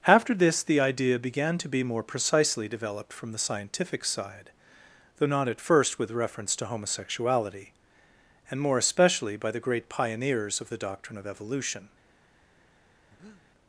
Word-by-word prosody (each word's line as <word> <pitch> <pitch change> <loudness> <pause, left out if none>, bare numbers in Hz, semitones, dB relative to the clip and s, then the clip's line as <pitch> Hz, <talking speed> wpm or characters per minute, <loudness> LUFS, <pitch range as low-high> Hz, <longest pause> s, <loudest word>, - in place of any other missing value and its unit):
After 225 +7 +8
this 165 -4 +4
the 155 -3 +3
idea 130 -2 +2
began 145 +7 -2
to 170 -3 -6
be 130 -1 0
more 115 -3 -3
precisely 145 -1 +2
developed 105 -3 -8
from 115 -2 -11
the - - -11
scientific 105 -1 -3
side, - - -4 0.7
though 150 - +2
not 140 -2 +1
at 115 - -4
first - - +4
with - - -3
reference 115 -3 -2
to - - -6
homosexuality, 105 -1 -3 0.8
and 130 - -6
more 140 -3 +2
especially 180 - +4
by 110 +1 -3
the 120 - -6
great 120 -1 -3
pioneers 115 -3 -1
of - - -12
the 115 - -7
doctrine 100 +2 -9
of 100 +1 -13
Evolution. 105 0 -6
120 Hz, 150 wpm, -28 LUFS, 105-140 Hz, 0.8 s, After